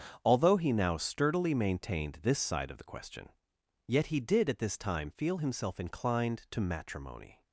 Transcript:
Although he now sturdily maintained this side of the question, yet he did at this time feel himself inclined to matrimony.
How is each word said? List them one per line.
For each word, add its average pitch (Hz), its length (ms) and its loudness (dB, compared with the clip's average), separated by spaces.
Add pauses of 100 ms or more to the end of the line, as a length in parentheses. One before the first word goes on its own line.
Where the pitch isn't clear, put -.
(240)
Although 143 340 6
he 165 140 2
now 92 260 4
sturdily 156 560 0
maintained 92 680 0
this 135 160 2
side 67 320 -4
of 69 60 -12
the - 60 -18
question, - 460 -14 (580)
yet 135 200 0
he 156 120 -2
did 180 300 2
at 123 100 -4
this 107 180 -2
time 78 320 -2
feel 170 300 -4
himself 123 420 -4
inclined 117 720 -2
to 123 100 -2
matrimony. 71 920 -6